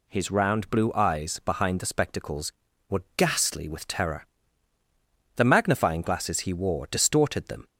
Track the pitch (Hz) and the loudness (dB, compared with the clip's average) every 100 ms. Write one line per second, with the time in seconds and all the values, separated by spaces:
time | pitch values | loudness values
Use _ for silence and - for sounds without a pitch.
0 | _ 101 87 98 98 107 - 113 110 - | _ -4 0 2 2 2 0 2 2 2
1 | 101 78 80 - - 87 95 92 - - | 2 2 -4 -6 -4 0 0 0 -2 -2
2 | 87 - - 73 78 _ _ _ _ 98 | -2 -4 -6 -6 -8 _ _ _ _ -4
3 | - - 170 - - 78 78 80 - - | -4 0 0 2 -2 -4 -8 -10 -8 -4
4 | 87 76 - _ _ _ _ _ _ _ | -2 -4 -12 _ _ _ _ _ _ _
5 | _ _ _ - 123 185 208 143 95 82 | _ _ _ 2 4 4 4 2 2 0
6 | 82 87 - 82 - 87 95 78 67 - | -2 -4 -2 -4 -4 -2 -2 -2 -4 -2
7 | - 151 147 - - 53 - | 2 4 2 -2 -8 -14 -14